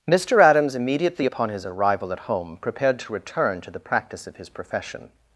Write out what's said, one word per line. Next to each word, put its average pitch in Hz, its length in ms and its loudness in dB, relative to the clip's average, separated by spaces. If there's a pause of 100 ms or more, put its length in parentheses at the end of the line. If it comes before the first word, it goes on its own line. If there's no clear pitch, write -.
Mister 185 340 4
Adams, 147 320 6
immediately 139 540 0
upon 123 260 -2
his 101 160 -8
arrival 98 480 0
at - 160 -10
home, 90 320 -4
prepared 127 380 0
to - 160 -10
return 98 480 -4
to - 80 -16
the 92 100 -12
practice - 460 -4
of 90 100 -16
his - 140 -16
profession. - 580 -10 (260)